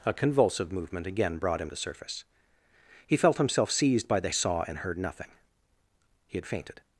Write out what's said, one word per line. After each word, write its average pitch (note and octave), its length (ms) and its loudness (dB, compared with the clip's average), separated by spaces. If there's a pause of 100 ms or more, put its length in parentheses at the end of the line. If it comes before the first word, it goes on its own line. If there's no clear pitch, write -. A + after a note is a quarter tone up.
A G#2+ 80 0
convulsive A#2+ 580 2
movement F2 360 -6
again F#2+ 300 0
brought E2 240 0
him D#2+ 80 -6
the - 80 -10
surface. - 480 -10 (800)
He D#3 100 2
felt D#3+ 220 6
himself C3 340 2
seized C3 360 2
by G2+ 120 2
the F2+ 120 -4
saw E2+ 360 0
and D#2+ 120 -8
heard F2+ 180 -6
nothing. F2+ 300 -6 (1000)
He - 80 -8
had E2+ 80 -6
fainted. - 360 -8 (180)